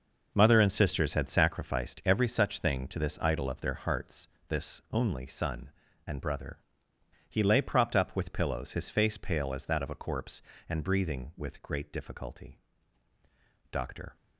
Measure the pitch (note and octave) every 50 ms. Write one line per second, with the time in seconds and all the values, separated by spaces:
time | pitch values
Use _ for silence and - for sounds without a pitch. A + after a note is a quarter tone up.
0 | _ _ _ _ _ _ _ G2+ G#2 A2+ A#2 A2 G#2+ G2 - - G#2+ F2+ - -
1 | D#2+ D2 - D2+ C#2 - - F#2 D#2+ E2 - - D2+ - C#2 B1+ B1+ - - -
2 | - F#2 F#2+ G#2+ B2+ A#2 - - G#2 - - - - D#2+ C#2 B1+ C2 C2+ - D#2+
3 | D2+ D2 - - - D#2+ D#2+ D2 C#2 C2+ C2+ - - C2+ C2 - - - C#2+ C2+
4 | - - - - - _ _ _ _ _ D#2 D2+ - - - - _ _ - A#2
5 | B2 G#2+ D2+ C2 C2 - - - E2+ C#2+ B1 A#1+ B1+ C2+ _ _ _ _ _ _
6 | _ - D2+ C2+ - D#2 C#2+ C#2 - C#2 - _ _ _ _ _ _ _ _ _
7 | _ _ _ _ _ _ - A2 G2+ G2 G#2+ C3 C3 - - C3 A#2 - - G#2
8 | F#2 - - G2 F2+ - - - F2 D2 B1+ A#1+ B1+ - - E2+ - - - A2
9 | G#2+ A2 - - - - F2 D2+ C#2+ C2+ C2+ C#2 - - D#2+ D#2 C#2+ D2+ D2+ -
10 | - - D2+ C2+ - - - - - - - - _ - E2 D#2+ D2+ F#2 F#2+ G2
11 | F#2+ D#2+ C#2+ C2 B1+ C#2+ - - D2 C#2 - - - - D2+ C#2+ D2 _ - D#2
12 | - - - - - B1 B1+ - - - - _ _ _ _ _ _ _ _ _
13 | _ _ _ _ _ _ _ _ _ _ _ _ _ _ - C#2 B1 A#1+ - -
14 | - - - _ _ _ _